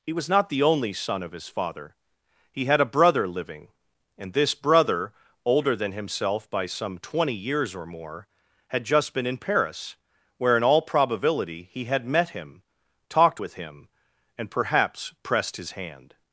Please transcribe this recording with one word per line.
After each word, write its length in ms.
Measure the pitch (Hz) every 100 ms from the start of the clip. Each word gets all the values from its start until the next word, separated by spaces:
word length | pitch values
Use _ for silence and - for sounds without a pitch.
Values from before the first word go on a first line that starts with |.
He 100 | -
was 160 | 165 147
not 200 | 196 196
the 140 | 135
only 300 | 147 156 113
son 280 | 92 - 98
of 100 | 87
his 160 | 85 -
father; 480 | - 90 78 76 _ _ _ _ _ _
he 140 | -
had 160 | 127 151
a 80 | 131
brother 380 | 139 175 139 95
living, 400 | 90 85 78 - _ _ _ _ -
and 160 | 95
this 220 | 131 147
brother, 580 | - 143 165 131 87 101 _ _ _
older 300 | 120 135 139
than 160 | 110 104
himself 580 | 101 101 - 101 104 -
by 160 | 101
some 320 | 92 - 107 90
twenty 380 | - 156 156
years 400 | 107 107 147 117
or 100 | 92
more, 420 | 82 85 80 82 98 _ _ _ _
had 140 | 127
just 300 | 110 151 -
been 140 | 135 123
in 100 | 127
Paris, 600 | - 202 82 76 - - _ _ _ _
where, 180 | 123 117
in 60 |
all 180 | 120 156
probability, 880 | - 151 131 110 135 147 87 82 90
he 140 | 127
had 220 | 117 135 120
met 220 | 156 175
him, 340 | 92 76 80 _ _ _ _ _
talked 300 | 160 165 -
with 180 | 95
him, 340 | - 82 73 73 _ _ _ _ -
and 120 | 110
perhaps 640 | 127 110 147 107 - - _
pressed 360 | - 117 - -
his 140 | 87
hand. 440 | - 87 69 65 _ _